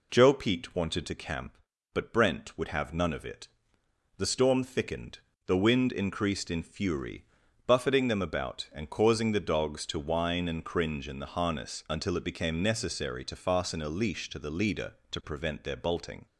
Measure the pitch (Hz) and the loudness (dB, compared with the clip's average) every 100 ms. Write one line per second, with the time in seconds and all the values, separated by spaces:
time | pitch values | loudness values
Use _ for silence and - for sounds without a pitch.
0 | _ - 131 139 123 87 - 90 80 87 | _ 8 8 8 0 -2 -2 -2 -2 -2
1 | 78 85 - 69 65 - _ _ _ 92 | -4 -10 -6 -8 -8 -16 _ _ _ -6
2 | - 113 107 69 - - 80 76 71 82 | 0 4 4 2 -8 -8 -4 -2 -2 0
3 | 87 69 62 53 - _ _ _ _ _ | 0 0 -8 -14 -18 _ _ _ _ _
4 | _ - 95 - 131 127 123 - - 64 | _ -6 -4 2 4 4 0 -4 -4 -8
5 | 58 - _ _ - 92 107 127 127 - | -10 -18 _ _ 0 4 6 6 4 0
6 | 98 - 101 95 - 85 - - 98 73 | -2 0 0 0 -2 -4 -6 -2 0 0
7 | 60 50 _ _ _ _ - 123 143 135 | -4 -10 _ _ _ _ 2 4 4 2
8 | 127 104 87 76 64 - - 69 78 - | 2 0 0 -2 -4 -8 -12 -10 -10 2
9 | 107 110 113 104 85 78 78 76 - 82 | 4 4 2 0 0 0 0 -4 -6 -6
10 | 73 82 85 87 87 82 - 90 80 76 | -2 0 0 0 -2 -4 -2 0 0 -2
11 | 67 67 69 - 85 76 55 - - 82 | -8 -10 -6 -2 -2 -2 -8 -12 -6 -4
12 | 101 85 90 85 82 80 104 113 87 - | -2 -2 -4 -4 -2 0 0 0 -4 -4
13 | 69 62 65 - - 90 90 82 76 82 | -6 -6 -10 -6 0 0 0 -4 -4 -2
14 | 110 - - 85 76 80 107 78 53 - | -2 -4 -8 -8 -6 0 0 0 -6 -12
15 | _ - - 73 80 73 73 69 85 85 | _ -10 -6 -4 -4 -4 -6 -4 -2 -2
16 | - 50 - | -4 -14 -16